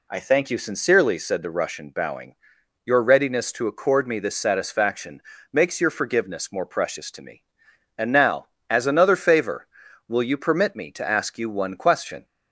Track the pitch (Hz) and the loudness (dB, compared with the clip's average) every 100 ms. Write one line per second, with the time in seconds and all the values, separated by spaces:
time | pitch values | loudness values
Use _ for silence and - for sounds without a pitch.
0 | _ 101 - 135 139 117 - 98 - 190 | _ -12 2 2 2 -6 -6 -4 4 4
1 | 135 85 - 87 82 85 80 - 76 87 | 4 0 -2 -4 -2 -4 -4 -6 -10 -6
2 | 80 67 64 _ _ _ _ _ - 123 | -6 -6 -14 _ _ _ _ _ 0 2
3 | 117 135 139 123 110 - 113 - 139 135 | 6 6 4 -2 -4 -4 -6 -2 2 2
4 | 127 110 95 - 110 95 90 - 104 98 | 2 -4 -4 -2 0 0 -2 0 0 -2
5 | 85 69 - - _ 139 175 - 165 - | -14 -16 -20 -20 _ 2 2 2 -2 -2
6 | 127 120 95 82 - 98 87 - 87 - | 0 0 -2 -10 -8 -8 -4 -2 -4 -4
7 | - - 65 57 _ _ _ _ _ - | -14 -16 -20 -20 _ _ _ _ _ -8
8 | 113 139 131 73 _ _ _ 117 127 151 | 0 4 4 0 _ _ _ 0 2 4
9 | 190 185 - 160 117 71 - _ - - | 4 4 4 4 2 -8 -12 _ -20 -20
10 | _ 117 120 139 - 160 202 107 78 - | _ -2 -2 -2 -2 0 0 -2 -14 -8
11 | 80 104 - - 113 101 95 92 170 151 | -2 -2 -2 -8 -6 -4 -4 0 0 0
12 | - 71 _ _ _ | -4 -16 _ _ _